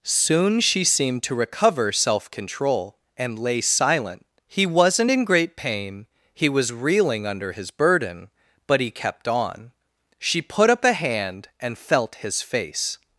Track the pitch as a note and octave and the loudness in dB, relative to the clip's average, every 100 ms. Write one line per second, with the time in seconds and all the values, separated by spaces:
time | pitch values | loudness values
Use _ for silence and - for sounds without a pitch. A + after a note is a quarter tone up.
0 | - - - D#3+ G3 A3+ - F#3+ F3 - | -2 0 2 2 2 2 0 0 0 2
1 | C3+ B2+ - B2 A#2 - A3 D3+ G#2+ - | 0 -2 -4 -2 -2 2 2 4 -2 0
2 | - G#2 - - G2 - C#3 A#2+ F#2+ _ | 0 -2 -4 -14 -12 -4 -2 -2 -4 _
3 | _ - B2 A2 A#2+ A#2+ - - C#3 D#3+ | _ -6 -6 -4 -2 -2 0 2 2 2
4 | G#2 F2+ _ _ _ - F#3+ E3 F3+ F#3 | -2 -10 _ _ _ -2 2 4 4 4
5 | A#3 C4 G#3+ F3 E3+ - C#3 G#2+ G2 G2 | 2 2 2 2 2 -4 -4 -4 -6 -12
6 | A2 _ _ - D3+ C#3 A#2 A#2 C#3 G3 | -18 _ _ -2 0 2 0 -2 0 2
7 | F3 A2 G#2 G2 F#2+ F2 F#2 - D#3 F3+ | 2 0 -4 -6 -6 -8 -12 0 2 2
8 | G#2+ F2 F#2+ _ _ _ - C#3 A#2+ - | -2 -10 -18 _ _ _ -2 0 0 -4
9 | G#2 - - A#2+ G2+ G2 A#2 _ _ _ | -6 -4 -4 -2 -2 -8 -20 _ _ _
10 | _ _ - E3+ - - A3 A#3 B3+ F#3 | _ _ -4 -4 -4 4 4 6 2 2
11 | D3+ A2 G2 F#2+ - _ B2 A2+ - C#3+ | -2 -2 -4 -8 -16 _ -8 -8 0 2
12 | A2+ - G#2+ - - B2 E2 - - - | 2 -6 -6 -6 -4 -4 -4 -6 -6 -8
13 | _ | _